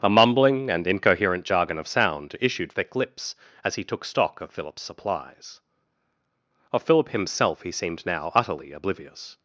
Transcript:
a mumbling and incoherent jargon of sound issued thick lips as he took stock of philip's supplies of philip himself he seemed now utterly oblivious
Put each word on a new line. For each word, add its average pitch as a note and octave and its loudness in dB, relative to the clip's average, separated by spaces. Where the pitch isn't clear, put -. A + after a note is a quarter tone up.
a G2+ 4
mumbling B2+ 6
and E2+ -2
incoherent F#2 2
jargon F2 0
of D#2 -8
sound D2+ -2
issued A2+ -4
thick - -6
lips - -6
as G2 -2
he G#2 -8
took - -8
stock - -2
of E2 -12
philip's D2+ -12
supplies - -8
of A#2+ 0
philip D#3+ 4
himself G2 -2
he F2 -8
seemed E2+ -6
now E2 -4
utterly D2 -2
oblivious D#2 -8